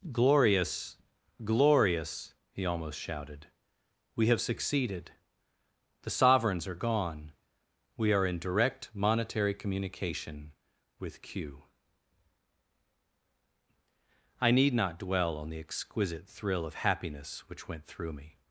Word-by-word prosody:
"Glorious, 120 - +3 0.5
glorious," 110 - +3 0.2
he 95 - -5
almost 85 -3 -3
shouted, 75 0 -8 0.7
"we 110 -1 +3
have 120 -1 +4
succeeded! 120 -6 -1 0.9
The - - -7
sovereigns 115 -10 +4
are 90 - -4
gone. 85 -7 -3 0.6
We 110 -1 +2
are 100 -2 +4
in 90 -2 -2
direct 115 +9 0
monetary 105 0 +1
communication 95 -6 -5 0.4
with - - -10
Q." 70 -3 -9 2.8
I 120 - +6
need 130 +3 +5
not 95 -8 0
dwell 90 -3 -1
on 75 +1 -8
the 80 0 -7
exquisite 85 +2 -4
thrill 95 -6 -3
of 80 - -9
happiness 75 -1 -3
which - - -13
went 80 -2 -9
through 80 -3 -8
me. 75 +2 -15
95 Hz, 110 wpm, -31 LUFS, 80-115 Hz, 2.8 s, I